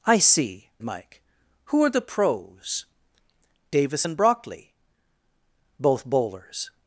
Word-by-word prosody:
'I 230 0 +5
see,' 115 - +5
Mike. - - -12 0.4
'Who 300 0 +2
are 295 - +3
the 255 -3 -1
pros?' 100 - -3 0.8
'Davis 140 +2 0
and 165 -2 -5
Brockley. 235 - -1 1.0
Both 135 -2 0
bowlers. 115 -8 -4
150 Hz, 105 wpm, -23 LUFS, -, 1.0 s, I